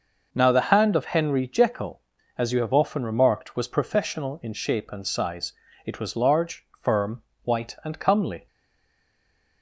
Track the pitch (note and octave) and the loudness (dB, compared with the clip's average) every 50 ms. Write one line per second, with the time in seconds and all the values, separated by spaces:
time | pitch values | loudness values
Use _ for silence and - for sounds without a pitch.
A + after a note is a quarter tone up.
0 | _ _ _ _ _ _ _ C3 B2+ B2+ B2 B2+ - - G3 G#3 A3 G#3+ F#3 D3+ | _ _ _ _ _ _ _ 2 4 6 4 4 4 6 4 6 6 4 2 0
1 | - - - E3 D#3 D3+ C#3 C3 C3 B2+ - - A#3+ A3 - - G#2+ E2+ - _ | -2 0 0 0 0 2 0 0 -2 -2 2 2 2 2 2 -6 -8 -8 -8 _
2 | _ _ _ _ _ _ _ - B2 A#2 A#2+ B2 A#2+ A2 B2+ C#3+ D3 - - C#3+ | _ _ _ _ _ _ _ -4 -2 0 0 0 0 2 2 2 2 2 -4 -6
3 | B2 A2+ A2 A#2 C3 B2 G#2+ - - - - B2+ A#2 - - D3+ C3+ - - G#3 | -4 -2 2 4 4 4 4 0 -4 -8 -6 -6 -6 -2 -2 -4 -2 0 -2 -2
4 | F#3+ - - D#3+ C#3+ C3 C#3+ - - A2+ G#2 - - - B2+ A2 G#2 - G#2 G2 | -2 -2 -8 -6 -6 -8 -8 -8 -8 -8 -8 -6 -2 -2 -2 -2 -4 -6 -12 -8
5 | G2 - - - G2+ F2 F2 F2 - - _ _ _ _ _ _ _ - G#2+ - | -8 -6 -4 -4 -4 -4 -4 -8 -10 -12 _ _ _ _ _ _ _ -10 -8 -6
6 | A2 F#2+ - A2+ A#2+ C3 D3 D#3+ E3+ E3+ - - _ _ _ - - B2+ A2 G#2 | -8 -6 -2 0 2 2 4 2 0 -4 -8 -16 _ _ _ -4 0 2 2 2
7 | G2+ G#2 A2+ A#2+ _ _ _ _ _ B2 A#2+ A#2 A#2 - - - - D#3 D#3 - | 0 -2 -6 -10 _ _ _ _ _ -2 -2 -2 -2 -10 -14 -10 -10 -10 -10 -2
8 | - - G3+ G#3+ F#3 A2+ F2+ D#2+ - _ _ _ _ _ _ _ _ _ _ _ | 0 0 2 2 0 -2 -6 -8 -12 _ _ _ _ _ _ _ _ _ _ _
9 | _ _ _ _ _ _ _ _ _ _ _ _ | _ _ _ _ _ _ _ _ _ _ _ _